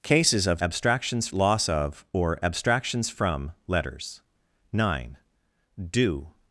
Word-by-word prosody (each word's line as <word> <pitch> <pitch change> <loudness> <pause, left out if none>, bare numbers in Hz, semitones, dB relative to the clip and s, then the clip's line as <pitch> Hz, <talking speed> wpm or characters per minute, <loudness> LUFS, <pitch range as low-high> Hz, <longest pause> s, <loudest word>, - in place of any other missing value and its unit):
Cases 150 - +5
of 85 -1 +1
abstractions 120 +6 0
loss 100 +3 +3
of 75 -2 -3
or 85 -3 0
abstractions 120 +6 0
from 85 -10 -3
Letters. 75 -9 -4 0.5
Nine. 75 - -1 0.7
do. 85 - 0
95 Hz, 100 wpm, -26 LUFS, 80-115 Hz, 0.7 s, Cases